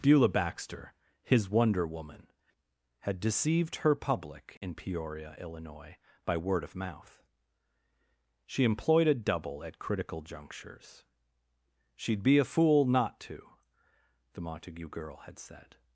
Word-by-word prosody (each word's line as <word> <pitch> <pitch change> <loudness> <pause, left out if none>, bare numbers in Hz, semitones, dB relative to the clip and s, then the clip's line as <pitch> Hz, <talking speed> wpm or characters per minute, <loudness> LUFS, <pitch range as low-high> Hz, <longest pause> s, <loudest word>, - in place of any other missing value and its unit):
Beulah 145 -1 +7
Baxter, - - -4 0.3
his 115 -6 +3
wonder 105 -3 +3
woman, 80 -2 -12 0.7
had 100 -2 -4
deceived 155 - +1
her 155 -1 +4
public 145 - -5
in 90 -2 -8
Peoria, 80 -3 -8
Illinois, 80 -3 -13 0.3
by 90 - 0
word 90 0 -1
of - - -13
mouth. 95 -3 -10 1.3
She 135 - 0
employed 155 +9 +4
a 150 - +7
double 85 - -3
at 80 - -11
critical 80 -1 -5
junctures. 75 -5 -15 0.9
"She'd 105 - -3
be 140 +2 +7
a 140 - +4
fool 155 -2 +5
not 125 -1 +2
to," - - -14 0.8
the - - -10
Montague 80 0 -10
girl 80 -2 -10
had - - -18
said. - - -17
95 Hz, 130 wpm, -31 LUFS, 80-125 Hz, 1.3 s, Beulah